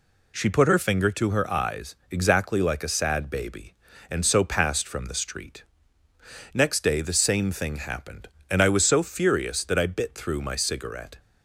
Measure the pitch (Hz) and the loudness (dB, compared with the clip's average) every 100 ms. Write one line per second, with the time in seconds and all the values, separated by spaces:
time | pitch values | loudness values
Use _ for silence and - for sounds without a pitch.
0 | _ _ _ - 110 120 143 185 - 95 | _ _ _ -4 0 4 4 4 2 2
1 | 98 101 110 104 - 82 60 53 - - | 2 2 0 0 0 -2 -2 -6 -12 -18
2 | _ 92 92 92 - 101 87 76 78 - | _ 0 4 2 2 0 2 0 -4 -2
3 | 78 76 69 69 58 53 52 _ _ - | 0 -2 -4 -8 -8 -12 -18 _ _ -20
4 | - 85 87 107 92 - 78 73 - 71 | -8 -2 2 2 2 0 0 0 -6 -8
5 | 64 62 - - - - _ _ _ _ | -6 -6 -8 -10 -14 -20 _ _ _ _
6 | _ _ - - - - 151 - - 76 | _ _ -20 -20 -6 2 2 2 0 0
7 | 80 85 - 101 98 87 80 73 69 62 | 0 2 2 2 0 -2 -6 -6 -8 -10
8 | - 64 - _ _ 92 95 98 - 143 | -10 -18 -20 _ _ 4 6 6 4 4
9 | 170 - 180 95 62 60 - 87 87 92 | 2 0 2 2 -2 -6 0 0 0 -2
10 | - - - 73 69 65 - 69 60 60 | -6 -6 -6 -4 -4 -4 -4 -4 -8 -12
11 | 50 - _ _ | -14 -20 _ _